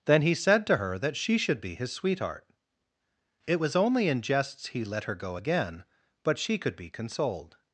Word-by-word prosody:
Then 150 +1 +7
he 165 +3 +4
said 200 +6 +5
to - - +6
her 95 -1 -3
that 145 +5 -2
she 225 0 +2
should 195 -9 +1
be 90 -3 -9
his 125 +4 -5
sweetheart. 190 +6 -3 1.0
It 170 +1 +2
was 155 -2 -1
only 215 +1 +4
in 130 -5 +1
jests; 140 +2 -1
he 120 -3 -5
let 105 +1 -5
her 110 - -4
go 90 -1 -8
again, 95 - -2 0.4
but 155 - +1
she 220 -2 0
could 135 - -3
be 85 -2 -13
consoled. 115 0 -5
140 Hz, 200 wpm, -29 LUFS, 105-180 Hz, 1.0 s, Then